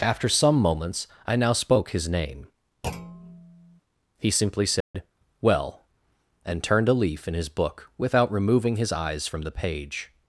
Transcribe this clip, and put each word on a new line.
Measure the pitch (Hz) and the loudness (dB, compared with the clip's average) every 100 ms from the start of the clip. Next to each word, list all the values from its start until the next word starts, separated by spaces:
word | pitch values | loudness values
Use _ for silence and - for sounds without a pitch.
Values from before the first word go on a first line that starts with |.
After | 113 113 120 | 0 0 0
some | - 147 | 4 4
moments | 151 90 78 85 - - - - | 6 4 2 -4 -6 -12 -12 -2
I | |
now | 120 120 | 2 2
spoke | 120 - 123 - | 2 2 2 2
his | 92 80 | -4 -2
name. | 85 71 65 - _ _ _ - - - - - - - - - _ _ _ _ _ | -2 -4 -8 -18 _ _ _ -8 -8 -14 -18 -20 -20 -20 -20 -20 _ _ _ _ _
He | 110 | -2
simply | - 101 101 | 0 0 0
said, | 104 - - 95 - _ _ _ | 0 -2 -4 -12 -14 _ _ _
"Well," | 110 80 69 - _ _ _ _ _ _ | 2 2 -2 -12 _ _ _ _ _ _
and | - 85 | -6 -6
turned | - 107 113 | 2 2 4
a | |
leaf | 127 95 78 - | 2 0 -2 -4
in | |
his | 85 78 | -4 -4
book | - 80 - - - | -2 -2 -4 -20 -6
without | 123 123 120 | 0 2 2
removing | 101 101 123 117 110 | 2 2 2 2 -2
his | 113 | -2
eyes | 82 80 76 | -2 -4 -6
from | - 85 | -6 -6
the | 76 | -8
page. | - 92 76 71 - - _ | -4 -4 -4 -8 -12 -12 _